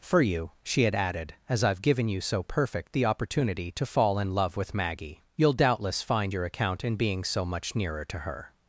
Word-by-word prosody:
For 180 -2 +4
you," 85 - 0
she - - +3
had 110 -1 +3
added, 90 -6 -2
"as 125 -4 +1
I've 95 -2 +2
given 125 -2 +3
you 95 -2 -2
so - - -1
perfect - - -2
the 130 - +2
opportunity 110 - -1
to 140 - -3
fall 105 -4 +3
in 95 -2 -2
love 95 -1 0
with 100 - -4
Maggie, 85 -6 -4
you'll 155 -2 +6
doubtless 120 -8 +3
find 100 -3 0
your 90 -3 -2
account 95 +2 -2
in 115 -2 0
being 100 -5 0
so 90 - 0
much 90 +4 -5
nearer 80 -8 -2
to - - -7
her." - - -9
100 Hz, 215 wpm, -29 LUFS, 90-115 Hz, -, you'll